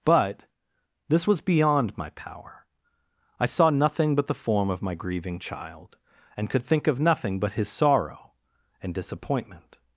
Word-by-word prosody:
But, - - +3 0.6
this 165 +4 +3
was 210 -5 +3
beyond 150 - +2
my - - -7
power. - - -16 0.7
I - - +2
saw 165 -2 +5
nothing 150 +1 +2
but 145 -1 +1
the 145 - 0
form 105 -6 0
of 90 - -4
my 95 -2 -3
grieving 90 0 -6
child, 90 - -12 0.4
and 105 +1 -5
could 130 -2 0
think 155 +4 0
of 140 -3 +2
nothing 130 - +1
but 105 -1 -2
his 105 -1 -2
sorrow 135 - +1 0.5
and 90 -2 -7
disappointment. - - -6
130 Hz, 155 wpm, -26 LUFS, 100-155 Hz, 0.7 s, saw